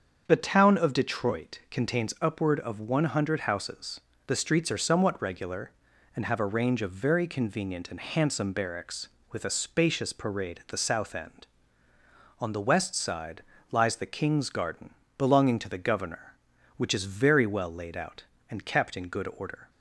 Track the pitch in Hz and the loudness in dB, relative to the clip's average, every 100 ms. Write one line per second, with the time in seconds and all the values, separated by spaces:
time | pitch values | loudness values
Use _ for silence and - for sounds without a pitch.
0 | _ _ - 165 - 196 202 196 160 131 | _ _ 4 4 6 6 8 6 4 2
1 | 127 - 120 82 - - _ - 117 123 | 0 0 -2 -2 -8 -18 _ -4 -2 0
2 | 110 - 160 160 156 147 120 104 107 131 | -2 -2 -2 0 0 0 -2 -8 -2 0
3 | 160 151 151 156 - 104 - - - - | 2 2 0 0 0 -2 -4 -12 -14 -14
4 | _ _ - 127 - 156 160 104 - 170 | _ _ -4 -4 2 0 0 -4 2 4
5 | 185 - 98 90 92 92 120 _ _ _ | 4 2 -6 -4 -6 -6 -10 _ _ _
6 | _ - 110 117 101 113 123 120 98 92 | _ -6 -2 0 0 2 0 0 -2 -2
7 | 135 170 175 139 113 107 98 90 - 90 | 0 0 0 -2 -4 -2 -6 -6 -8 -12
8 | - 165 151 - 101 95 92 87 - - | -4 0 0 0 -2 -2 -4 -6 -10 -14
9 | - _ _ 113 98 - - - 165 - | -14 _ _ -8 -4 -4 -2 2 2 0
10 | 113 - 110 98 90 87 - - - 117 | -6 -6 -6 -4 -6 -8 -10 -6 0 -2
11 | 101 90 80 - - _ _ _ _ _ | -2 -8 -10 -18 -20 _ _ _ _ _
12 | _ - - _ 113 104 104 170 185 - | _ -20 -20 _ -4 -2 2 2 2 -4
13 | - 85 80 82 - - _ 117 113 - | -4 -6 -8 -14 -20 -20 _ 4 4 2
14 | - - 151 151 123 - 85 - - _ | -8 -2 2 2 0 -4 -4 -6 -16 _
15 | _ - 135 139 135 117 92 95 104 104 | _ -2 6 6 6 2 -2 -4 0 0
16 | 90 82 - _ _ _ _ - 123 110 | -2 -10 -16 _ _ _ _ -6 -2 0
17 | 95 98 139 151 107 101 87 85 85 87 | -2 2 6 6 4 0 -4 -8 -10 -8
18 | 80 - - _ _ 110 - 151 - - | -10 -14 -20 _ _ -10 0 0 0 -6
19 | 90 107 92 - 98 - - _ | -6 -6 -6 -8 -10 -12 -20 _